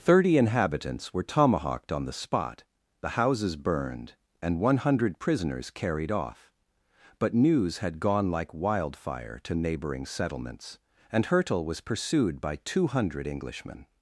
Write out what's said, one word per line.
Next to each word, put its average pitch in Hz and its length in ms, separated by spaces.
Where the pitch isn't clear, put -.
Thirty 180 320
inhabitants 98 760
were 90 80
tomahawked 80 680
on 71 140
the 65 60
spot, - 520
the 82 80
houses 113 460
burned, 69 600
and 85 180
one 127 180
hundred 120 420
prisoners 80 500
carried 80 420
off; 73 400
but 107 160
news 117 420
had 82 220
gone 101 320
like 82 200
wildfire 73 920
to - 100
neighboring 78 540
settlements, 64 720
and 113 160
Hertel 135 400
was 82 160
pursued 104 580
by 76 240
two 180 240
hundred 80 400
Englishmen. 69 600